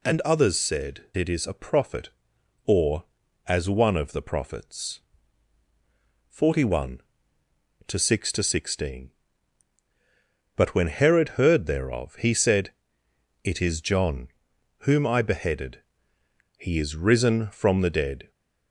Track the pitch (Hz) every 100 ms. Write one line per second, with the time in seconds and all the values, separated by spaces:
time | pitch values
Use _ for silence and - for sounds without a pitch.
0 | - 160 147 160 117 82 - 73 69 69
1 | - 92 87 85 - - - 233 - 65
2 | - _ _ _ _ _ - 98 76 78
3 | - _ _ _ - 90 87 101 113 85
4 | 73 73 - 76 67 57 _ - - -
5 | _ _ _ _ _ _ _ _ _ _
6 | _ _ _ - 156 160 120 82 65 64
7 | _ _ _ _ _ _ _ _ - 98
8 | - 110 - - 101 82 - - 73 64
9 | 65 _ _ _ _ _ _ _ _ _
10 | _ _ _ _ _ - 104 98 82 -
11 | 147 170 156 - 139 165 76 69 65 60
12 | 64 - 120 113 - 101 98 _ _ _
13 | _ _ _ _ - 85 90 80 - 95
14 | 90 69 62 _ _ _ _ _ - 147
15 | 135 120 107 95 87 73 65 - _ _
16 | _ _ _ _ _ _ - 80 73 78
17 | 92 120 120 113 110 - 104 95 90 80
18 | 69 67 - _ _ _ _